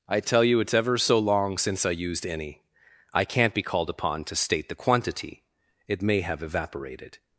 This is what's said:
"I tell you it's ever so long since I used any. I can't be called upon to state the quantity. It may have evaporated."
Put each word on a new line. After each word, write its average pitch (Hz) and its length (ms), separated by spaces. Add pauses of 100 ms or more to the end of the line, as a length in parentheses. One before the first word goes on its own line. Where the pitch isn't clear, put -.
"I 101 120
tell 117 240
you 120 160
it's 107 140
ever 120 240
so 117 200
long 101 400
since 95 300
I 90 60
used 87 340
any. 78 380 (500)
I 98 100
can't 117 300
be 104 80
called 87 280
upon 78 360
to 82 100
state - 320
the 80 80
quantity. - 680 (440)
It 95 140
may 104 200
have 82 200
evaporated." 71 760 (180)